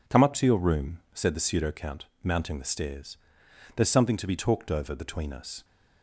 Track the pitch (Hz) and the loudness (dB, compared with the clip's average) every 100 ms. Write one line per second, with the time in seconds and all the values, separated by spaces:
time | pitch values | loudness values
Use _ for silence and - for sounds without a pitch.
0 | _ 123 139 - 131 107 87 78 69 85 | _ 6 6 4 2 4 4 2 -2 -10
1 | _ - 90 78 - 87 76 - 78 69 | _ -2 -2 0 -2 0 -2 -4 -10 -10
2 | - _ 92 85 80 73 64 - 76 69 | -16 _ -2 -2 -2 -6 -6 -6 -6 -8
3 | 69 - _ _ _ - - - 110 131 | -14 -20 _ _ _ -20 -12 -2 4 4
4 | 120 107 95 90 - 113 - 78 71 67 | 4 0 -2 -2 0 0 0 -4 -2 -8
5 | - - 76 65 - - _ _ _ _ | -8 -6 -6 -8 -14 -16 _ _ _ _